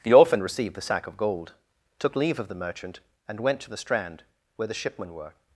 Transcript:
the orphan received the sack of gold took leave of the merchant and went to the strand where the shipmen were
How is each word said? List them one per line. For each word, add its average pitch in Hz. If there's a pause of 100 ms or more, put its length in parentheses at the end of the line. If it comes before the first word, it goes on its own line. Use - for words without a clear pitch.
the -
orphan 127
received 95
the 98
sack 92
of 90
gold 98 (460)
took 139
leave 147
of 104
the 98
merchant 90 (260)
and 107
went 135
to -
the 104
strand 90 (320)
where 110
the 107
shipmen 92
were 78 (220)